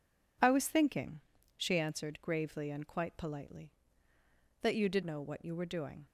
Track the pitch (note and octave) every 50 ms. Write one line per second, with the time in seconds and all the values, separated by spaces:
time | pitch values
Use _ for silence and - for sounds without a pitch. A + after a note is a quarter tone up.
0 | _ _ _ _ _ _ _ _ A#3+ B3+ C4 C#4 - - - D#4 D#4 C4+ - C#3+
1 | - - D#3 D3+ _ _ _ _ _ _ _ _ - - F#3 E3 D#3 D#3 D#3 -
2 | - D3+ D3+ - - - E3 D#3+ D#3 D3 - D#3 D3 D3 C#3+ D3 D3 - - F3+
3 | E3+ - - - - D#3 D3 C#3+ - - - D#3+ D#3+ D3+ _ _ _ _ _ _
4 | _ _ _ _ _ _ _ _ _ _ _ _ - A#3 - A3 G#3 F#3+ F3+ G3
5 | E3+ E3+ D3+ D3 C#3+ C#3+ D3+ - - E3 E3 E3+ F3+ E3+ - E3+ C#3+ C3 B2+ D3
6 | C#3+ _